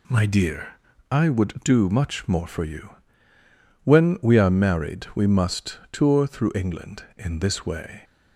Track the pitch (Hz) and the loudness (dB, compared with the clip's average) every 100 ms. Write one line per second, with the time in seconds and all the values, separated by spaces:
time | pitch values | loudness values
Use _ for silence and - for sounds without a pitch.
0 | _ 120 104 98 85 76 - - _ _ | _ -2 0 0 -2 -6 -14 -20 _ _
1 | _ 139 165 117 104 - - 123 95 110 | _ 0 0 2 -2 -2 2 2 4 0
2 | 143 - - 85 85 - 80 76 - - | -2 -6 -4 -4 -4 -8 -8 -10 -16 -20
3 | _ _ _ _ _ _ _ _ - 151 | _ _ _ _ _ _ _ _ 4 4
4 | 170 185 117 117 95 92 98 85 80 80 | 4 0 4 4 6 4 2 0 -4 -10
5 | - - 101 98 90 - - - - - | -10 -2 2 2 0 -4 -12 -18 -18 -2
6 | 147 143 139 - 110 101 92 80 - - | 2 2 0 -2 -4 -2 -4 -8 -12 -18
7 | - - 87 80 95 - - 82 - - | -20 -12 -8 -4 -4 -4 -8 -10 -12 -20
8 | _ _ _ | _ _ _